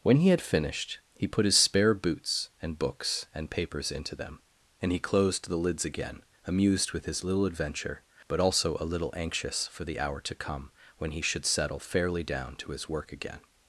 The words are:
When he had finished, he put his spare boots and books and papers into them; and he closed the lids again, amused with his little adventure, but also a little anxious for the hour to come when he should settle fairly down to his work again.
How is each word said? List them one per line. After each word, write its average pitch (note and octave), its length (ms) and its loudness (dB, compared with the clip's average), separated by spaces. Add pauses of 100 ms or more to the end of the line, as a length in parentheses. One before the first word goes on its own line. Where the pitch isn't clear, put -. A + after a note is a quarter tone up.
When A#2+ 140 8
he F3 120 8
had F3+ 120 6
finished, - 560 -2 (160)
he - 140 -2
put G#2+ 180 2
his G2 120 6
spare G#2+ 360 6
boots - 560 -2 (100)
and D#2+ 200 -6
books - 560 -4
and D#2+ 160 -6
papers D2+ 400 -4
into C#2+ 240 -8
them; C2+ 260 -12 (400)
and F2+ 120 0
he F2 60 0
closed G2 500 2
the F2 80 0
lids F2 260 0
again, C#2+ 380 -6 (240)
amused F#2+ 480 4
with E2 100 -4
his - 220 -6
little F#2+ 200 2
adventure, D2+ 580 -4 (260)
but D#2+ 100 0
also F2+ 400 2
a E2 80 -2
little E2 260 -2
anxious - 540 -4
for - 160 -12
the D#2 160 -6
hour C#2+ 220 -4
to - 140 -8
come C#2+ 360 -8 (280)
when D#2+ 120 -4
he D#2 100 -4
should - 240 -4
settle D2 340 -2
fairly F2 440 0
down C2+ 320 -6
to - 160 -10
his - 160 -8
work D#2 240 -6
again. - 300 -12 (260)